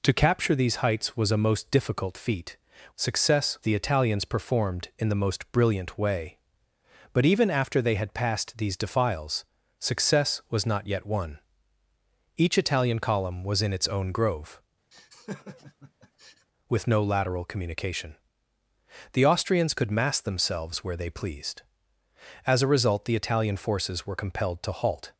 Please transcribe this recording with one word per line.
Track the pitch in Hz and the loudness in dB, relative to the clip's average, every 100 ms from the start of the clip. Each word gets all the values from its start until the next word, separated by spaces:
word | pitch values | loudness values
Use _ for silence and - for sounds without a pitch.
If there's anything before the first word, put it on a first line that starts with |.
To | - | 2
capture | - 151 185 - | 4 4 4 0
these | 139 123 - | 2 2 2
heights | 123 110 - | 0 0 -2
was | - 104 | 0 2
a | 107 | 4
most | 110 110 - | 2 2 2
difficult | 135 - - 95 - | 0 2 -4 -6 -6
feat, | - 95 - - _ - - | -4 -4 -6 -18 _ -20 -20
success | - - - - 147 - - | -6 -2 0 2 2 2 -4
the | 113 | 0
Italians | 104 - 139 123 104 | 0 2 2 2 0
performed | - 113 - 120 101 90 - - | -2 -4 0 0 0 -4 -10 -4
in | 110 | 0
the | 101 | 0
most | 98 - - | 0 -4 -2
brilliant | 120 117 101 90 - | 2 4 2 -4 -2
way; | 104 95 80 _ _ _ _ _ _ - - | -2 -2 -6 _ _ _ _ _ _ -20 -4
but | 123 135 | 2 4
even | 196 214 | 4 2
after | 143 131 143 | 2 0 0
they | 117 101 | 2 0
had | 107 | -2
passed | - 123 110 - 110 | -2 -2 -2 -6 -4
these | 104 95 | -4 -2
defiles | 101 127 123 82 78 - - _ _ _ | -2 0 0 -2 -6 -10 -10 _ _ _
success | - 120 - 147 143 - _ | -6 -2 2 2 2 -6 _
was | 110 113 | -2 0
not | 104 98 | -2 -2
yet | 95 101 | -6 -2
won. | 104 85 78 _ _ _ _ _ _ _ _ _ - | -4 -4 -10 _ _ _ _ _ _ _ _ _ 0
Each | 175 - | 2 2
Italian | - 135 127 113 | 2 2 2 0
column | - 104 92 90 | 0 0 0 -6
was | 92 104 | -2 0
in | 107 | 0
its | 95 - | 0 -2
own | 101 95 | -2 -2
grove, | 92 110 78 76 - _ _ _ - - - - 190 - - 147 _ 135 _ - _ - _ _ _ _ | 0 0 -2 -10 -20 _ _ _ -20 -20 -20 -12 -12 -12 -18 -20 _ -20 _ -20 _ -20 _ _ _ _
with | 113 - | 0 2
no | 107 | 2
lateral | 104 101 95 90 87 | 2 0 -2 -4 -6
communication. | 101 85 82 95 85 78 - _ _ _ _ _ _ _ - - | -6 -6 -4 -4 -6 -10 -18 _ _ _ _ _ _ _ -20 -6
The | 131 | 2
Austrians | 135 170 - 185 160 | 4 4 2 2 2
could | - 113 | 0 0
mass | 107 135 - | 0 0 -2
themselves | - 90 - 87 82 - | -4 -2 -2 -2 -6 -6
where | 98 87 | -6 -6
they | 87 | -6
pleased. | - 98 71 - - _ _ _ _ _ _ - - - | -6 -8 -6 -10 -12 _ _ _ _ _ _ -20 -8 2
As | 127 | 2
a | 135 | 4
result | 143 117 104 - | 4 4 2 0
the | 113 | -2
Italian | - 113 110 98 | 2 0 0 -2
forces | - 98 - 90 - | -2 -2 -2 -6 -6
were | |
compelled | 95 98 - 95 87 | -6 -6 -2 -4 -2
to | - | -6
halt. | - 113 78 - | -2 -2 -2 -10